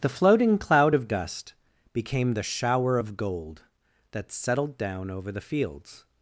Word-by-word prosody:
The 140 - +1
floating 210 - +5
cloud 150 -4 +5
of 130 -6 +1
dust 90 -7 -5 0.4
became 125 +2 -1
the 105 -2 -3
shower 125 +4 +1
of 105 -4 -3
gold 85 -7 -7 0.5
that - - -9
settled 140 +2 -2
down 95 -2 -6
over 95 +2 -8
the 100 - -7
fields. 140 - -6
120 Hz, 155 wpm, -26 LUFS, 100-140 Hz, 0.5 s, floating